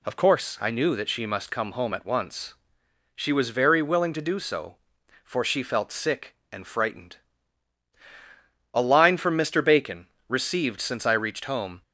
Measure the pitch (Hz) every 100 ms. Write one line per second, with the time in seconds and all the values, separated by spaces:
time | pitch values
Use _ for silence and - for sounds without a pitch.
0 | - - 190 170 - - 104 117 165 113
1 | 104 - 110 104 - - 107 120 120 95
2 | - 123 92 - - _ _ _ _ _
3 | _ - - 143 120 117 135 160 151 175
4 | 175 156 151 190 - 87 80 - _ _
5 | _ _ _ 127 113 143 120 117 101 -
6 | 156 139 - _ _ 98 95 117 110 -
7 | 87 - _ _ _ _ _ _ _ _
8 | - - - - _ _ _ 117 123 147
9 | 170 180 180 160 156 170 156 151 135 92
10 | 90 _ _ 127 - 180 139 101 - 120
11 | 120 110 110 - - 131 95 90 _